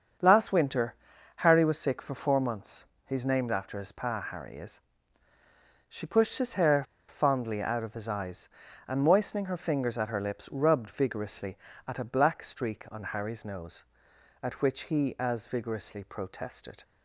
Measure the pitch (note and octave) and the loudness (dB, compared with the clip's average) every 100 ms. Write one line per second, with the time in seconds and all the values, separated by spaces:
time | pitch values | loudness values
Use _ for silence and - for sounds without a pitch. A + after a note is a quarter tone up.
0 | _ _ F3+ G#3+ - F#3+ C#3 C3 A#2 - | _ _ 8 8 6 2 2 0 -2 -4
1 | _ - - - E3+ E3 D#3 D3+ C#3+ B2+ | _ -20 -20 2 8 8 6 2 0 -2
2 | - C3+ - C3+ B2+ G#2+ - - - _ | -6 -4 2 2 2 -4 -8 -14 -16 _
3 | _ C3+ C3 C3 A#2+ G2+ - G#2 G2 - | _ -4 0 0 0 -2 -4 -8 -8 -6
4 | B2 G#2+ - F2 A#1+ C2 F2 - _ _ | -4 -4 -6 -10 -10 -12 -12 -12 _ _
5 | _ _ _ _ _ _ _ _ _ - | _ _ _ _ _ _ _ _ _ -10
6 | E3 A3+ A3 - B3 - D#3+ C#3+ - _ | 0 2 2 0 -2 2 4 4 0 _
7 | _ - D3 C3 A2+ G#2 G2 A#2 A2 A#2 | _ 0 2 2 -2 -4 -2 -2 -4 -6
8 | G#2+ G#2 F#2 F2 - - - - - C3+ | -4 -4 -4 -8 -12 -16 -20 -20 -6 0
9 | C#3+ G3 G#3 G#3 F#3+ F3+ - C#3+ B2 A#2 | 6 6 4 -4 -4 -4 -2 0 0 -2
10 | G#2+ G#2+ G2+ G2+ - C3+ D3+ D3 G#2+ - | -2 0 -2 -4 -8 0 2 2 -2 -2
11 | C3 G#2+ G#2 - G2 F#2 - - - C3 | -2 -2 -6 -6 -8 -10 -20 -14 -10 -8
12 | A2+ C3 D3+ - - - A#2+ G#2+ - G#2+ | -4 2 2 2 -8 -4 -6 -6 -10 -10
13 | G2 G#2 G#2 A2+ G#2+ F#2+ E2+ - _ _ | -6 -6 -6 -6 -8 -8 -10 -14 _ _
14 | _ _ _ _ B2+ - C3+ - - D3+ | _ _ _ _ -8 0 0 0 -2 0
15 | C#3 - B2 A#2+ - B2 A2+ A2 - G2+ | 0 -2 -2 -2 -2 -4 -4 -4 -4 -8
16 | G2 - F#2+ - - - - - - _ | -10 -10 -10 -8 -8 -8 -10 -18 -20 _